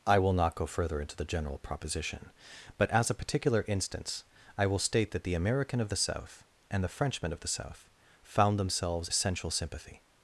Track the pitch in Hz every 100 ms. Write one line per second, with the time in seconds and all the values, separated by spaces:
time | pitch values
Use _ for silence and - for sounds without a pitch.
0 | - 101 95 92 82 - 82 - 82 76
1 | 73 - 78 85 73 71 - 76 78 80
2 | - - - - - - - - 104 110
3 | 117 - - 151 143 113 - 98 - 85
4 | 85 - - - - - 101 95 - 117
5 | 104 90 90 87 92 135 135 123 107 98
6 | - - - - - _ _ 98 92 -
7 | 143 - 85 80 - - - - - _
8 | _ _ - - 104 104 92 - 87 85
9 | 85 - 101 90 85 - 82 - - -
10 | _ _